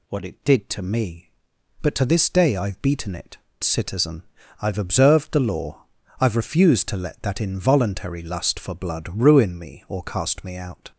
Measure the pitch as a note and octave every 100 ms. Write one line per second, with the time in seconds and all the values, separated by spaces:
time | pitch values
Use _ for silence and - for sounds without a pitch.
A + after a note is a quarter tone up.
0 | _ G2+ F2+ - - B2+ - - F#2 A#2
1 | G2+ E2 _ _ _ _ _ _ D3 -
2 | B2+ E3 - F3+ E3 F#2+ G2 F#2+ C3+ C#3+
3 | G#2+ D#2 - - _ _ - - G#2 F#2+
4 | E2 E2+ - _ - _ G#2+ G2+ F2+ -
5 | C#3 D#3 - D3+ A#2+ E2 D#2 - _ _
6 | _ - B2+ A2+ - D#3+ F#3+ A#2+ - F#2+
7 | F2+ - G#2+ - G2+ F#2+ B2+ C#3+ A2+ F#2+
8 | F2 E2+ E2 F2 - - - F2+ F2+ E2
9 | D#2+ G2 C3+ D3+ G2+ E2+ E2 D#2 _ F#2+
10 | - G2 E2 - F#2+ F2+ F2+ - -